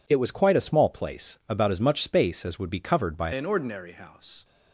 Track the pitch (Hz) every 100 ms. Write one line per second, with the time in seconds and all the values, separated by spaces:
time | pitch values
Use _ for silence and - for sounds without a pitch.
0 | _ 139 120 - 196 160 - 156 110 -
1 | 80 69 - - - 104 104 90 123 147
2 | - 185 101 82 90 - 92 90 - 170
3 | 87 78 82 135 160 208 127 101 87 87
4 | 87 - - - - _ _